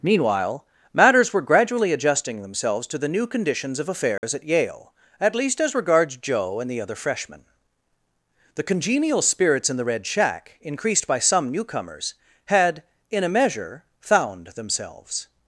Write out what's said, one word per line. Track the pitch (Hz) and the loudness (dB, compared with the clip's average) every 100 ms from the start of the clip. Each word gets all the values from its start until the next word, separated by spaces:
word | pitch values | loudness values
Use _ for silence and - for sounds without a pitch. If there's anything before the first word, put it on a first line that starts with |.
Meanwhile | 160 208 117 98 92 127 _ _ _ | 2 2 4 2 0 -4 _ _ _
matters | - 226 254 - | 6 6 6 2
were | 196 | 0
gradually | 135 165 233 240 202 | 4 4 4 0 0
adjusting | 143 143 139 - 110 | 2 0 0 -4 -10
themselves | 98 98 120 107 | -8 -4 -2 -2
to | 120 151 | -4 -6
the | 147 | -2
new | 185 | -2
conditions | 233 240 170 123 139 131 | -2 -2 -2 -2 -4 -6
of | 156 | -6
affairs | 185 127 101 113 | -2 -2 -2 -4
at | 143 | -8
Yale | 151 165 107 76 - _ _ _ | 0 2 0 -4 -18 _ _ _
at | 208 | 0
least | 233 269 254 | 0 -2 0
as | 311 | 0
regards | 262 170 165 160 127 | 0 4 4 4 -4
Joe | 139 120 92 104 | -2 -2 -2 -4
and | 123 | -4
the | 120 | -6
other | 101 | -6
Freshmen. | 107 147 123 - 73 _ _ _ _ _ _ _ _ _ _ _ | -6 -4 -4 -8 -16 _ _ _ _ _ _ _ _ _ _ _
The | - | -8
congenial | - 185 156 269 311 240 | -2 -2 0 0 0 2
spirits | - - 180 135 - | 0 2 2 2 0
in | 127 | -2
the | |
Red | 120 113 | -2 -4
Shack, | 98 - 170 82 - _ | -4 0 0 -2 -14 _
increased | 160 147 220 190 | -10 -4 -2 -2
by | - 127 | 0 0
some | - 185 131 | 2 2 0
newcomers, | 156 226 131 87 76 - - _ _ | -6 -4 -8 -8 -10 -12 -12 _ _
had, | - 202 175 156 _ _ _ | 2 4 4 0 _ _ _
in | 202 | -2
a | 175 | 0
measure, | 208 262 - 85 135 _ _ | 2 2 -2 -12 -14 _ _
"found" | - 202 123 92 85 | 2 2 2 -8 -14
themselves. | - 107 - 95 - - - - _ | -14 -8 -6 -8 -14 -12 -12 -12 _